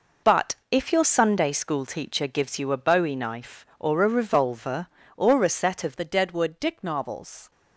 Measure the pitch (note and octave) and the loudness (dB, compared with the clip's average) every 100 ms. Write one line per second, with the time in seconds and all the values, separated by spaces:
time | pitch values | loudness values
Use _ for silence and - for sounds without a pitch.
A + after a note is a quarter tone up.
0 | _ _ A3 G3 - - _ C4 - E4 | _ _ 4 4 0 -10 _ -2 2 2
1 | D#4+ - A3 G3+ D3 D3 - D3 C3 - | 2 4 4 4 0 -2 -4 -4 -4 -8
2 | C#3+ - C#3+ D3 C3+ - C3+ C3+ C#3+ F3+ | -6 -4 -4 -2 -4 -4 -4 -2 2 2
3 | E3 C3+ A2+ A#2 A#2+ - - _ D#3 D#3 | 2 -4 -6 -8 -14 -20 -20 _ -2 2
4 | G#3 A#3+ A3 D3+ B2+ A#2 C3+ C3+ F#3 _ | 2 0 2 2 2 -4 -6 -8 -10 _
5 | - - G#3+ C4+ F3 - F#3 F#3 D#3+ - | -20 0 4 4 2 0 -4 -2 -8 -6
6 | D#3+ F#3+ F#3 E3+ D#3+ D#3+ D#4 - F3+ D3 | -2 0 0 0 -2 -2 -6 -4 -6 -4
7 | B2+ G#2+ - - - _ _ | -6 -10 -12 -20 -20 _ _